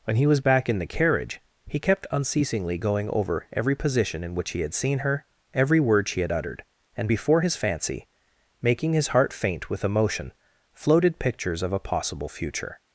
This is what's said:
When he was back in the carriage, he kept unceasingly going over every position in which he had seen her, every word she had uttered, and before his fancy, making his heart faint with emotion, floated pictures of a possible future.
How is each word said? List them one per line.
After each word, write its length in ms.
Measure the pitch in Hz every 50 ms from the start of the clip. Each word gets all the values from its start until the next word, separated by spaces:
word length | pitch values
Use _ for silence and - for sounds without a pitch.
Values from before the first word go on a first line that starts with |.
| _
When 100 | - 113
he 120 | 117 143
was 140 | 147 151 139
back 260 | - 135 131 131 -
in 120 | - 113 95
the 80 | 87
carriage, 540 | - - - 160 165 135 76 62 58 - - _ _ _ _ _
he 120 | - - 147
kept 280 | - - 190 - - -
unceasingly 680 | - 143 139 - - 151 143 - - 107 90 87 90
going 320 | 87 - 104 104 104 104 107
over 360 | - 107 98 87 85 - - _ -
every 220 | - 113 131 139
position 500 | - - 147 127 127 101 - - 80 87
in 100 | 85 87
which 180 | 87 85 -
he 80 | - 92
had 140 | 80 78 -
seen 260 | - - 135 139 131
her, 260 | 131 139 139 143 _ _ _ _ _ _ -
every 260 | 131 131 135 160 160
word 280 | 143 117 107 104 98
she 140 | - - 92
had 100 | 87 82
uttered, 320 | 87 80 73 85 - - - _ _ _ _ _ _
and 140 | - 113 107
before 340 | 117 - - - 156 165
his 160 | 160 180 -
fancy, 520 | - - 104 85 76 - - 69 - - _ _ _ _ _ _ _ _ _ _ _
making 320 | - 120 123 - - 160 160
his 140 | 160 147
heart 240 | - - 123 135 -
faint 380 | - - - 101 87 76 - -
with 140 | 104 95 -
emotion, 500 | 98 101 107 110 104 - - 67 - - _ _ _ _ _ _ _ _
floated 440 | - - 151 156 170 170 175 160
pictures 440 | - - 131 117 - - 92 85 82
of 100 | 90 87
a 80 | 98 98
possible 480 | - - 90 80 - - 78 73 73
future. 520 | 71 - - 85 76 - - - 50 - _ _ _